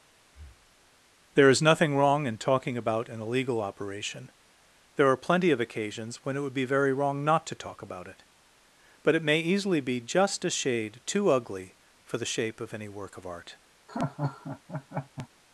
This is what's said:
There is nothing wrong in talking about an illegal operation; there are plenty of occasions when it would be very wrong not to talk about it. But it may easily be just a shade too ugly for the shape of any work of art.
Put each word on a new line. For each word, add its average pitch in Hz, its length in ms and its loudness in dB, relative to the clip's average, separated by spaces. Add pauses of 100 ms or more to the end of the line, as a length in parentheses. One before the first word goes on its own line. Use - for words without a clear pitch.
(1300)
There 139 140 10
is 131 140 6
nothing 156 320 6
wrong 143 320 4
in 110 100 -4
talking 131 400 0
about 113 320 -2
an 113 100 -12
illegal 120 400 -2
operation; 101 720 -8 (680)
there 143 100 6
are 131 100 4
plenty 180 320 2
of 135 100 4
occasions 113 580 -6
when 139 200 -6
it 143 40 -6
would 139 120 -8
be 135 100 -2
very 135 300 2
wrong 143 320 -2
not 156 220 2
to - 80 -10
talk - 260 -14
about 95 260 -14
it. - 160 -20 (760)
But 151 140 4
it 165 80 -2
may 151 160 2
easily 185 420 0
be 123 180 -4
just 180 460 0
a 170 60 -2
shade 117 560 -4
too 202 240 2
ugly 107 440 -2 (300)
for - 140 -6
the 117 120 -4
shape 113 300 -4
of 113 140 -10
any 107 160 -12
work 98 260 -12
of 90 100 -16
art. 87 300 -14 (2000)